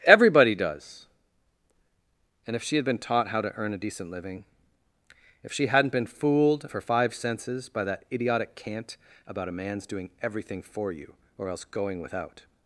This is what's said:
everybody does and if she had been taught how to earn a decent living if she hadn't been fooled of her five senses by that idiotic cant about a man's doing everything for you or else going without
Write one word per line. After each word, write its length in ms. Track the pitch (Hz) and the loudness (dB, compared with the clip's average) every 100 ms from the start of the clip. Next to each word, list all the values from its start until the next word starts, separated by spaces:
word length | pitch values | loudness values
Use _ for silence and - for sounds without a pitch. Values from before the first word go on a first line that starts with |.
everybody 520 | - 208 233 156 120 | 10 8 10 8 6
does 500 | 95 87 73 - - - _ _ _ _ _ _ _ _ _ _ _ _ _ - | 4 -2 -4 -14 -20 -20 _ _ _ _ _ _ _ _ _ _ _ _ _ -8
and 80 | |
if 80 | 117 | -8
she 120 | - | -2
had 100 | 151 | 0
been 120 | 131 117 | 0 -2
taught 300 | - 120 104 | 0 0 2
how 120 | 110 | -2
to 120 | 104 | -2
earn 160 | - 107 | -4 -6
a 60 | 101 | -4
decent 320 | 104 - 87 | -6 -8 -10
living 360 | 90 92 95 98 _ _ _ _ _ _ - _ _ | -10 -10 -12 -16 _ _ _ _ _ _ -20 _ _
if 100 | - | -10
she 140 | - 135 | -4 4
hadn't 240 | 135 139 | 4 4
been 160 | 127 113 | 0 -4
fooled 600 | - 147 147 147 151 | -2 2 4 4 2
of 80 | 143 | -4
her 80 | 104 | -10
five 340 | - 117 120 | 0 2 2
senses 560 | - 120 113 - 127 127 | -2 -6 -4 -6 -8 -6
by 160 | 110 | -4
that 200 | 98 95 _ | -4 -6 _
idiotic 440 | 123 120 117 104 | -4 0 0 -4
cant 420 | - - 110 113 - _ - - | -10 -10 -10 -10 -18 _ -20 -10
about 220 | 98 90 | -8 -6
a 20 | |
man's 340 | 90 98 104 | -6 -6 -6
doing 240 | - 101 92 _ | -6 -8 -8 _
everything 400 | 117 107 - 95 | -6 -6 -8 -10
for 280 | - - 101 | -8 -6 -6
you 220 | 80 - - _ - | -6 -14 -20 _ -10
or 120 | 98 | -8
else 140 | 87 | -8
going 380 | - 110 101 92 | -8 -6 -4 -6
without 460 | 80 95 78 - - _ | -8 -8 -8 -14 -20 _